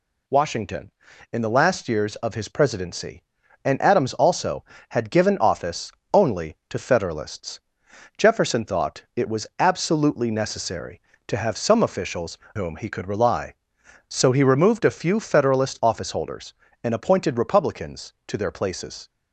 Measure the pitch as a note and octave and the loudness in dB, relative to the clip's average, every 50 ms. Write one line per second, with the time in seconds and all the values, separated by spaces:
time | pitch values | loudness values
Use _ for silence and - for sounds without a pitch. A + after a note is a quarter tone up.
0 | _ _ _ _ _ _ C3 C#3 D3+ D3+ - A#2+ G#2 - F#2+ C#2+ - - _ _ | _ _ _ _ _ _ 2 2 2 2 -2 -6 -4 -4 -8 -10 -10 -12 _ _
1 | _ _ - - - _ - A#2 A#2 G#2+ A2+ C3 D#3 F3+ F#3 - - - A#2 G#2+ | _ _ -20 -20 -16 _ -4 -4 -2 2 4 4 4 4 2 0 -4 -2 0 0
2 | G#2 G#2+ - - - A2+ - A2+ G#2 - _ - D3+ B2 A2+ F#2 F#2 E2+ - - | 0 0 -4 -4 -6 -6 -4 -6 -10 -8 _ 2 2 2 2 -4 -6 -8 -8 -10
3 | - C#2 A#1 - _ _ _ _ _ _ _ _ _ C3+ C#3 - - E3+ G3+ F#3 | -10 -12 -12 -16 _ _ _ _ _ _ _ _ _ -2 0 2 4 4 4 4
4 | C3+ A#2+ - - C3+ E3+ E3+ - - F#2 D2 C2+ _ _ - - - _ - A#2+ | 2 0 0 2 2 2 2 0 -4 -6 -6 -6 _ _ -20 -20 -20 _ -4 -4
5 | A2+ G#2+ - E3+ F3+ G3+ G3 - A2+ G2+ E2+ - - F2 E2 - - - _ _ | -4 2 2 4 4 4 2 4 2 2 2 2 -4 -8 -6 -8 -12 -14 _ _
6 | _ _ - G3 G3+ C#3 G2 F2 E2 D#2 - _ _ _ - B2 - - C3 - | _ _ 4 4 4 4 0 -4 -6 -8 -10 _ _ _ -10 -10 2 2 2 2
7 | G2 F2 D#2+ D2+ C2+ - - - - - - - _ _ _ _ _ _ - - | 4 0 -4 -6 -8 -10 -14 -14 -14 -16 -16 -16 _ _ _ _ _ _ -20 -20
8 | - - _ - - G#3+ A3+ - E3+ - - A#2+ G#2+ - G2 F2 D2 D#2 _ - | -20 -20 _ 4 4 4 4 4 -2 0 0 -4 -2 -2 -2 -2 -2 -2 _ -10
9 | _ _ _ - A2+ F#2+ A2 G#2+ - - _ - D3+ F#3 F3+ - - - E3+ D#3 | _ _ _ -4 -4 -2 -4 -6 -6 -10 _ 2 2 2 2 2 -2 -2 0 2
10 | D3 D3 - - A#2+ A#2 G#2+ A2 G#2 - - G2+ - - F#2+ D#2+ - - F2+ _ | 2 0 2 0 -2 -2 0 -2 -2 -4 -6 -10 -8 -8 -8 -8 -10 -12 -14 _
11 | _ _ _ _ _ - - G#2+ A2+ A2+ G#2+ - - - G#3+ A#3 F3 A#2 - G#2+ | _ _ _ _ _ -6 -4 -2 -2 -4 -4 -2 2 2 4 4 4 0 -2 -6
12 | F2+ - - F#2+ E2+ E2 - _ _ - _ G#2+ F#2 E2 D#2+ - A2 G#2 - - | -6 -6 -6 -8 -8 -8 -12 _ _ -12 _ -6 -6 -6 -6 -8 -10 -10 -8 -10
13 | F#2 F#2 G2+ G2+ A#2+ A#2+ G#2 D#2 C#2 C2 _ _ _ _ _ _ _ - - _ | -8 -6 -2 2 2 2 2 0 -4 -10 _ _ _ _ _ _ _ -20 -20 _
14 | _ _ - - - C3+ B2+ C#3 C#3 C3 C3 C#3 E3 G#3+ A#3+ G#3+ - C3+ - - | _ _ -2 2 2 2 4 4 4 4 6 6 4 2 2 4 0 0 0 0
15 | - D#3+ G3+ A3 - - - D3+ C3+ C3+ C3+ C3 C3 C3 - - - A2+ A2 - | -2 -2 -2 -2 -2 2 2 4 4 4 2 2 0 -2 -2 0 0 0 0 0
16 | G2 - - F#2 D#2 C#2+ B1+ G#1 - - _ _ _ _ _ _ - A#2 A#2 A2+ | -8 -6 -6 -6 -6 -6 -10 -12 -14 -20 _ _ _ _ _ _ -4 -4 -4 -2
17 | - - F#3+ F#3+ F#3 E3 B2+ A#2 A2 - - G3+ D#3 A2+ - - - D2 C#2 - | 2 2 2 2 2 0 0 0 -2 2 2 2 2 2 -6 -6 -12 -12 -12 -16
18 | - - _ _ _ - - G2+ G#2 E2+ - - A2 F#2+ F2 - - - - - | -18 -18 _ _ _ -8 -6 -4 -4 -6 -4 -4 -4 -4 -4 -8 -12 -14 -14 -16
19 | - _ _ _ _ _ | -20 _ _ _ _ _